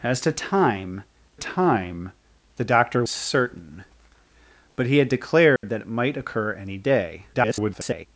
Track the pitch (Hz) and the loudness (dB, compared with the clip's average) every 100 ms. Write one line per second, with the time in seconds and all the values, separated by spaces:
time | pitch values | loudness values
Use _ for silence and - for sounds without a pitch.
0 | 120 131 165 156 - 196 156 98 92 95 | 0 0 -2 -4 -2 2 2 0 -6 -10
1 | - _ _ - - - 180 113 90 87 | -12 _ _ -14 -8 0 2 2 -2 -8
2 | 90 _ _ _ _ - 117 117 - 120 | -10 _ _ _ _ -8 2 4 4 2
3 | 117 - - 139 123 - 80 80 - _ | 0 -4 -2 0 0 -6 -18 -18 -20 _
4 | _ _ _ _ _ _ _ - 123 139 | _ _ _ _ _ _ _ -4 4 4
5 | 131 127 - 160 160 131 104 110 - 117 | 4 0 2 6 6 4 0 -6 -4 -4
6 | 127 139 - 113 107 95 98 95 117 131 | -2 -4 -6 -4 -4 -6 -10 -4 2 2
7 | 87 80 - - 113 107 107 92 - 82 | 0 -10 -8 0 0 0 -2 -2 -6 -6
8 | - | -8